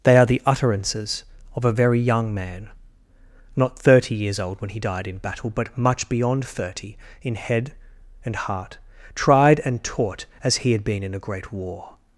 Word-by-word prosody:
They 125 -1 +9
are 125 - +9
the 125 +1 +1
utterances 110 -6 0 0.3
of - - -5
a 120 - +4
very 120 +1 +3
young 115 -2 +1
man, 95 +1 -8 0.9
not 130 -1 +1
thirty 130 -3 +6
years 105 -2 -3
old 95 +2 -6
when 100 - -7
he 110 - -9
died 95 -3 -5
in 95 0 -9
battle, 100 +4 -7
but 115 +2 -5
much 125 0 +1
beyond 125 +2 0
thirty 95 -1 -9 0.3
in 125 -4 -4
head 120 +6 -3 0.5
and - - -5
heart, 95 -2 -6 0.4
tried 145 +2 +7
and 125 -4 -3
taught - - -4 0.2
as 125 -3 +3
he 125 -3 +1
had 105 -2 -1
been 100 -3 -3
in 95 0 -7
a - - -6
great 95 -1 -9
war. 95 -3 -10
115 Hz, 180 wpm, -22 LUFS, 100-125 Hz, 0.9 s, They